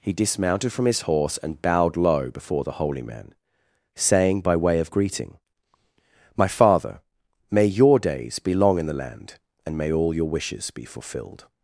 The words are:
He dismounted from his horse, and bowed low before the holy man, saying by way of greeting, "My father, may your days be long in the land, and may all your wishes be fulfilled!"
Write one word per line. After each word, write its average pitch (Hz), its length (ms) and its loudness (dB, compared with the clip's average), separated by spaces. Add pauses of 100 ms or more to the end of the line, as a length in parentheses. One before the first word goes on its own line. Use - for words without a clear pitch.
He 101 120 -4
dismounted 101 600 -2
from 123 120 -2
his 120 160 2
horse, 76 360 -2
and 78 240 -8
bowed 87 340 2
low 78 360 0
before 71 320 -6
the 65 100 -8
holy 71 300 -4
man, 57 320 -16 (600)
saying 95 460 2
by 87 140 2
way 85 240 2
of 82 100 -4
greeting, - 480 -4 (960)
"My 98 120 4
father, 95 540 4 (500)
may 104 140 4
your 123 340 4
days 65 400 -6
be 92 160 -2
long 95 240 4
in 80 80 -4
the 76 60 -6
land, 65 420 -10 (320)
and 78 100 -6
may 78 160 -2
all 80 240 0
your 80 140 -2
wishes - 400 -8
be 60 160 -14
fulfilled!" - 600 -14 (180)